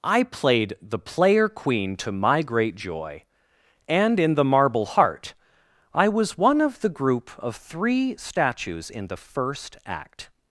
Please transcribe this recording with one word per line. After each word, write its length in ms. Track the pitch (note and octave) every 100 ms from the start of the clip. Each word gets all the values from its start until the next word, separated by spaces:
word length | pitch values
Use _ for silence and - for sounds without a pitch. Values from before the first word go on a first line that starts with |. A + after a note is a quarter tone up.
I 200 | E3 A3+
played 540 | B3 - C#3 A#2+ G#2 -
the 160 | G#2+ A2
Player 500 | - - F#3 G#3+ G#3+
Queen 480 | - C#3+ A#2 G2 F#2+
to 140 | -
my 300 | G2 G#2 D3
great 320 | C#3+ A#2 A2
joy, 520 | F#2+ G2+ D#2+ D#2 D2 _ _ _ _ _ _ -
and 320 | E3+ A3 A3
in 140 | D#3+
the 100 | D3
"Marble 440 | C#3 C3+ C#3 A#2 G#2
Heart" 480 | - B2+ D#2 - - _ _ _ _ _
I 160 | E3 G3+
was 300 | G#3+ G#3+ -
one 200 | G#3+ D4
of 220 | D4+ A#3+
the 80 | G#3+
group 400 | D#3 C3+ B2 - -
of 180 | A#2+
three 640 | G#2+ - D#3+ A3+ B3+ C4 -
statues 720 | - - D3+ - - E2 D#2+
in 180 | A2 G2
the 100 | F#2+
first 600 | - - B2+ C#3 - -
act. 460 | - E2+ C#3 - - _ _